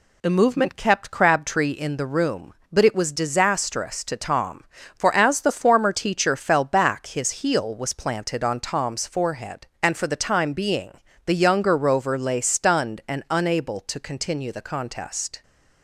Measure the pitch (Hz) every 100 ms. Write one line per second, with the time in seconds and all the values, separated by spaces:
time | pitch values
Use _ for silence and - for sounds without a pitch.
0 | _ _ 175 180 240 254 262 - 226 196
1 | - - 180 160 151 160 147 139 147 143
2 | 135 151 165 98 78 - _ 170 214 185
3 | 165 147 156 156 190 196 - 120 95 -
4 | - 127 - 139 95 82 _ - - _
5 | 185 - 226 285 285 - 247 233 214 190
6 | 208 180 165 135 - 156 139 190 160 104
7 | - 151 127 - 277 240 110 110 123 -
8 | 143 110 104 120 120 120 - 160 123 113
9 | - 180 175 139 107 92 - _ 170 160
10 | 165 143 - 214 147 143 208 151 92 -
11 | _ _ - 175 175 196 202 156 143 135
12 | 131 131 131 127 - - 190 165 120 107
13 | - 139 - 165 175 165 131 101 - 143
14 | - 139 - 151 127 107 - 147 123 -
15 | 139 - - - _ _ _ _